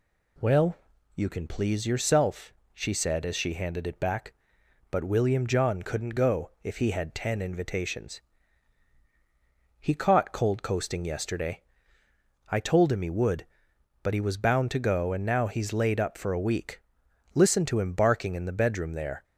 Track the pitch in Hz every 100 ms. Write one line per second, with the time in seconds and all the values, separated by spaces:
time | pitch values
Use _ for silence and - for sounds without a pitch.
0 | _ _ _ - 113 139 170 - _ _
1 | _ - 98 92 82 - 104 107 113 123
2 | - 151 120 - - _ _ - - 101
3 | 85 80 87 85 90 82 90 85 87 -
4 | 92 104 - _ _ _ _ _ _ 92
5 | 87 107 127 131 120 123 131 95 - 110
6 | 120 117 127 92 - _ - - 117 92
7 | 82 - 113 107 92 90 90 95 87 -
8 | 53 - _ _ _ _ _ _ _ _
9 | _ _ _ _ _ _ _ _ - 151
10 | - 190 - - 110 98 - 92 - 87
11 | 87 76 - 87 82 - _ _ _ _
12 | _ _ _ _ - 107 - 165 170 107
13 | 85 92 117 82 - _ _ _ _ _
14 | 101 104 104 98 113 127 127 131 120 92
15 | 90 95 101 123 113 113 104 107 113 107
16 | 107 - 101 90 101 117 - - _ _
17 | _ _ _ 139 190 196 165 113 92 90
18 | 110 117 98 87 90 95 117 98 82 80
19 | 76 67 _